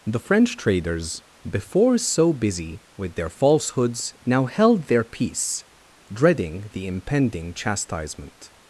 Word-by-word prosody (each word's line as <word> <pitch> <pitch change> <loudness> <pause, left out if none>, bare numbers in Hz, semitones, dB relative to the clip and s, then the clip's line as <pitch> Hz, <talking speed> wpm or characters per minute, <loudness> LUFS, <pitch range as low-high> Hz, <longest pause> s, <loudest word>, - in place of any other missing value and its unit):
The 110 +2 -2
French 235 - +3
traders, 85 - -2 0.3
before 215 - +2
so 175 -9 +3
busy 90 - -4 0.2
with 95 -3 -8
their 85 -1 -5
falsehoods 125 -4 +1
now 130 +2 +3
held 215 - +4
their 120 -3 +2
peace, 115 - -3 0.5
dreading 105 - +1
the 95 +1 -8
impending 95 - -2
chastisement. 90 -6 -6
115 Hz, 115 wpm, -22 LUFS, -, 0.5 s, held